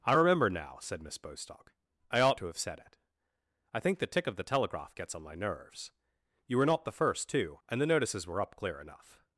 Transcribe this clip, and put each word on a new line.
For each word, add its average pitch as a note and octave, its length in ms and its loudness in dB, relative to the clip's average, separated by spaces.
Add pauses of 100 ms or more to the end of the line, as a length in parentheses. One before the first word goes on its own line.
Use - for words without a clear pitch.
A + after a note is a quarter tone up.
"I A#2+ 100 4
remember E3 360 6
now," D2+ 320 -6
said E2 220 -8
Miss D#2 140 -12
Bostock. - 560 -16 (360)
"I B2 120 2
ought C3 180 4
to F#2+ 80 -6
have E2 100 -8
said - 220 -6
it. - 180 -20 (760)
I A2+ 60 -4
think F3+ 200 0
the - 80 0
tick - 200 -2
of A2 80 -4
the F#2 80 -6
telegraph G2 520 -2
gets F2+ 200 -10
on E2 80 -12
my D#2 120 -14
nerves. F2 560 -6 (560)
You B2 100 0
were C3+ 80 6
not D#3+ 200 2
the A2 60 -4
first, - 380 0
too, F#2 400 -2
and A#2+ 120 -2
the D3 60 2
notices A#2 400 0
were F2+ 140 -2
up - 160 -6
clear E2 240 -6
enough. - 400 -20 (160)